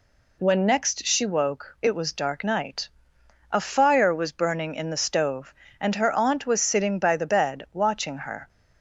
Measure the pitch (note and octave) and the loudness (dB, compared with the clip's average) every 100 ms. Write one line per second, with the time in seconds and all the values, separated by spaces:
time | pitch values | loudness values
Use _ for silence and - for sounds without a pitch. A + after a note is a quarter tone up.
0 | _ _ _ _ F#3 F#3+ G3 C4+ - - | _ _ _ _ 2 4 4 2 0 -4
1 | - - A#3 E3 C#3+ C#3+ - - A3+ F3 | -2 -2 0 0 0 -2 -14 -2 -2 0
2 | D#3+ - C#3+ C#3+ G3+ G#3+ C#3 - - _ | -6 -2 -4 -2 -2 -2 -4 -10 -12 _
3 | _ _ _ _ _ G#3 - - C#4 C#4+ | _ _ _ _ _ -4 0 4 4 6
4 | G3 D#3+ E3 - E3+ E3 D#3+ D#3 D#3+ D3+ | 4 2 -4 -2 -2 0 -4 -6 -6 -4
5 | - E3+ D3 C3 C3 _ - - G3+ G3+ | -2 0 0 -2 -12 _ -20 -4 -4 0
6 | A3 - A#3+ C#4+ B3+ A3+ - G#3 G3+ G3 | 0 2 2 0 0 0 0 0 0 0
7 | F3 E3 E3 G3+ C#3+ C3+ - F3 G#3 G#3+ | 2 2 2 2 2 -4 -12 -2 -2 0
8 | D#3 C#3 C#3 G#2+ - _ _ _ | -8 -8 -10 -12 -14 _ _ _